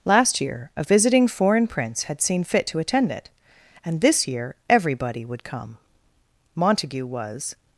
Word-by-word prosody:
Last 235 Hz, -, +5 dB
year 135 Hz, 0 st, -7 dB
a -, -, -4 dB
visiting 245 Hz, -, +5 dB
foreign 220 Hz, +1 st, +2 dB
prince 115 Hz, -, -4 dB
had 150 Hz, -1 st, -9 dB
seen 180 Hz, -1 st, +1 dB
fit 175 Hz, -, 0 dB
to 160 Hz, -, -4 dB
attend 250 Hz, +10 st, 0 dB
it, -, -, -11 dB, 0.6 s
and 165 Hz, -1 st, -4 dB
this 280 Hz, -, +4 dB
year 125 Hz, 0 st, -7 dB
"everybody" 130 Hz, -, +1 dB
would 120 Hz, 0 st, -11 dB
come. 115 Hz, -3 st, -12 dB, 0.8 s
Montague 165 Hz, -8 st, 0 dB
was 125 Hz, +1 st, -8 dB
160 Hz, 155 wpm, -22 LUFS, -, 0.8 s, Last